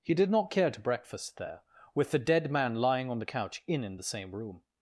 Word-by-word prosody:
He 165 Hz, -, +2 dB
did 195 Hz, +3 st, +5 dB
not 215 Hz, -1 st, +3 dB
care 180 Hz, -6 st, +4 dB
to 115 Hz, -, -12 dB
breakfast 120 Hz, +3 st, -4 dB
there -, -, -9 dB, 0.3 s
with 145 Hz, 0 st, +2 dB
the 150 Hz, -, +3 dB
dead 160 Hz, 0 st, +3 dB
man 135 Hz, -4 st, +2 dB
lying 130 Hz, +2 st, +2 dB
on 120 Hz, -1 st, -3 dB
the 110 Hz, -, -6 dB
couch -, -, -5 dB
in 160 Hz, -7 st, 0 dB
in 95 Hz, -3 st, -8 dB
the 95 Hz, -, -14 dB
same 95 Hz, -2 st, -5 dB
room. 105 Hz, -5 st, -10 dB
130 Hz, 250 wpm, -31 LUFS, 110-160 Hz, 0.3 s, did